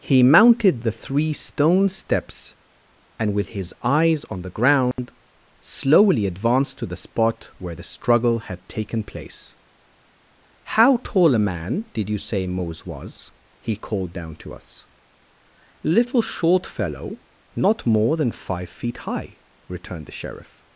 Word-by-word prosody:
He 130 -3 +5
mounted 190 - +7
the 115 -1 0
three 145 +7 -2
stone 170 +6 +2
steps, 190 0 -1 0.6
and 105 -2 0
with 100 0 -1
his 95 -5 -5
eyes 150 +4 +3
on 95 -4 -7
the 95 - -8
ground, 125 +3 +2 0.5
slowly 150 - +4
advanced 115 +9 0
to - - -4
the - - -7
spot 115 0 -1
where 90 -2 -7
the - - -3
struggle 120 -1 +2
had 90 -1 -10
taken 110 0 -4
place. - - -7 1.2
"How 240 +4 +6
tall 175 - +4
a 105 -2 +2
man 95 - -3
did 105 -2 -3
you 105 - -1
say 95 -2 -2
Mose 90 -3 -2
was?" - - -6 0.3
he 110 - -3
called 95 -4 -5
down 80 -3 -9
to - - -11
us. - - -5 1.0
"Little 235 - +3
short 180 -3 +1
fellow - - -6 0.4
not 210 +4 +1
more 115 +6 +3
than 140 -7 +1
five 90 -3 -7
feet 120 +5 -7
high," - - -6 0.3
returned 90 -3 -9
the - - -10
sheriff. - - -11
120 Hz, 145 wpm, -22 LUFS, 95-160 Hz, 1.2 s, mounted